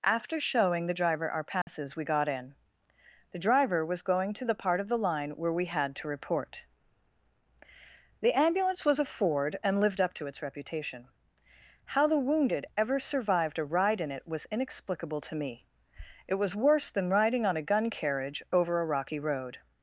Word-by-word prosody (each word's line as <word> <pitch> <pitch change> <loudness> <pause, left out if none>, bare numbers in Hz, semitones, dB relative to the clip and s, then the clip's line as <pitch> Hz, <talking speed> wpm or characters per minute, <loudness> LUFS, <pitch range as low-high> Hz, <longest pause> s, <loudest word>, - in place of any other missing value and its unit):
After 230 +8 +1
showing 185 - +2
the 180 - -1
driver 165 -2 +1
our 155 - -3
passes 155 -5 -2
we 155 - -5
got 150 0 +1
in. 135 -1 -5 0.7
The 180 +1 -6
driver 235 - +4
was 175 +2 -2
going 185 +2 0
to 255 +5 -6
the 225 -2 +1
part 180 -3 0
of 200 - -4
the 240 +1 +1
line 155 -8 -2
where 165 0 -1
we 175 +2 -1
had 145 -5 -2
to - - -7
report. 145 -2 -4 1.5
The 475 +2 +3
ambulance 370 +4 +2
was 290 -1 +4
a 295 - +3
Ford 150 - -1
and 200 -1 +1
lived 200 -2 +2
up 180 -1 0
to 150 - -7
its 140 -1 -9
reputation. 145 -3 -7 0.8
How 285 +2 +3
the 310 0 +3
wounded 285 0 +1
ever 220 +6 +2
survived 195 - +1
a - - 0
ride 185 +7 +1
in 150 -4 -3
it 135 +3 -9
was 160 -2 -2
inexplicable 185 - -3
to 150 - -4
me. 135 -6 -6 0.6
It 190 - +1
was 200 -1 0
worse 290 +7 +5
than 190 -3 -1
riding 220 +4 +3
on 185 -5 +2
a 155 0 -5
gun 215 +3 +3
carriage 140 -7 -2
over 175 -1 +3
a 170 - -1
rocky 150 0 -2
road. 135 -4 -4
180 Hz, 185 wpm, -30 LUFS, 150-220 Hz, 1.5 s, worse